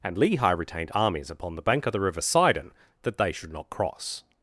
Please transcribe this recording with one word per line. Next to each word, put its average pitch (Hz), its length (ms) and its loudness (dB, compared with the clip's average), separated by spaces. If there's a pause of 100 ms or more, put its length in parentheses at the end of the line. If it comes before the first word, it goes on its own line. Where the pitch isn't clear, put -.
And 90 140 -4
Lehi 120 400 4
retained 82 360 -6
armies 85 380 0
upon 82 240 -10
the 82 80 -10
bank 135 240 2
of 117 60 0
the 101 80 -2
river 87 200 0
Sidon 151 520 2 (300)
that - 160 -4
they 92 140 2
should 80 200 -12
not 78 180 -10
cross. - 520 -6 (200)